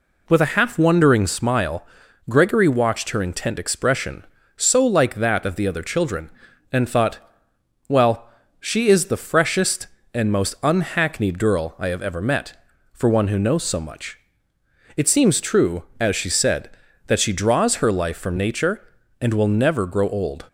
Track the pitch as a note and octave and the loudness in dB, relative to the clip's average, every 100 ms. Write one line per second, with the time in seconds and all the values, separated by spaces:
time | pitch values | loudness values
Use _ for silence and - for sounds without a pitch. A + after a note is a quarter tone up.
0 | _ _ _ E3 D3+ - - - D#3+ F3 | _ _ _ 2 2 0 -2 2 4 6
1 | D3+ A#2 F#2+ - A#2 B2 E2 E2 - - | 6 6 2 -2 -2 0 -2 -6 -12 -20
2 | _ _ - B2 F3+ A3+ F3+ A#2+ A#2 G#2+ | _ _ 0 2 4 4 2 2 0 -2
3 | - A2+ F2+ - - G2+ - - A#2+ C3+ | -4 -4 -4 -4 -6 -6 -8 -2 -2 -2
4 | - - - _ _ - - B3+ C4 F3+ | -6 -12 -20 _ _ -4 0 2 4 2
5 | B2 G#2+ A2+ G2+ G2+ F2 G2 E2 D#2 E3+ | 2 0 -2 0 -2 -2 -4 -4 -6 -4
6 | D#3+ E2+ D#2 - - _ _ C3 A#2+ B2 | -2 -4 -10 -20 -20 _ _ -2 0 0
7 | A2 - _ _ _ _ _ _ _ C#3 | 0 -4 _ _ _ _ _ _ _ 2
8 | A#2+ A2+ - _ _ _ - G#3+ A#3 G3 | 4 0 -8 _ _ _ -4 0 4 2
9 | D#3 - - D#3+ D#3 - F#3 - - _ | 2 -4 0 0 0 0 -2 -4 -10 _
10 | _ A#2+ A2 G2+ F#2+ - C#3 F#3 E3+ - | _ -2 0 0 -2 -2 0 0 -2 -2
11 | D#3 - G#2 F2+ A2 F#2 D#2+ - F#2 F2 | -2 0 -4 0 0 0 -4 -6 -6 -4
12 | G2+ E2+ G#2+ C#3 - - _ _ _ - | -6 -4 -4 -4 -6 -20 _ _ _ -2
13 | A#2+ A2 G2+ G2+ G#2 E3 - E2+ D#2 - | 2 2 2 0 0 -2 -2 -6 -8 -14
14 | - - _ _ _ _ _ _ _ - | -16 -18 _ _ _ _ _ _ _ -4
15 | D3 C#4+ A#3+ - - G#3 G#2 F2 - - | 0 4 4 2 0 2 2 -2 -12 -4
16 | A2+ F#2 F2+ - B2+ D2+ - - _ _ | -2 -2 -4 -2 0 -2 -8 -20 _ _
17 | - A2 - F2+ G#2 C3 A#3 - B2 F#2 | -2 0 0 0 0 2 0 0 0 0
18 | E2+ E2 F#2+ F2+ G#2 - E3 A3 _ _ | -4 -6 -6 -2 -4 -2 -4 -4 _ _
19 | _ _ A#2+ A2 G#2 G#2+ C#3 D3+ F2+ G2 | _ _ -2 2 2 2 2 0 -4 -2
20 | G2+ G2+ E2+ D2 - | -2 -2 -4 -6 -16